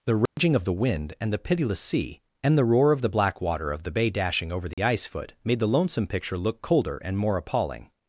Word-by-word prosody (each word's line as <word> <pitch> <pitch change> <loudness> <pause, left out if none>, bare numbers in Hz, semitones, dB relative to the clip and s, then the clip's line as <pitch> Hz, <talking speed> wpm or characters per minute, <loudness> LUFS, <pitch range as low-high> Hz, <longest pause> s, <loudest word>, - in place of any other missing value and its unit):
The 115 - +3
raging 135 +8 +2
of 95 - 0
the 95 - 0
wind 90 -8 -2
and 110 -1 -2
the 105 - 0
pitiless 150 - 0
sea, - - +1 0.2
and 150 +3 +4
the 135 - +5
roar 125 +6 +5
of 145 -3 +2
the 115 -2 -1
black 100 -4 +1
water 80 -4 -2
of 75 +2 -6
the 90 - -7
bay 115 0 +1
dashing 90 -4 -1
over 90 0 -5
the - - -7
ice - - +2
foot, - - -10
made 120 +1 0
the 110 - +1
lonesome 160 - +1
picture 95 -1 -4
look 110 +5 -3
colder 160 -7 0
and 95 +2 -4
more 105 -1 0
appalling. 90 - -4
110 Hz, 245 wpm, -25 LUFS, 90-125 Hz, 0.2 s, the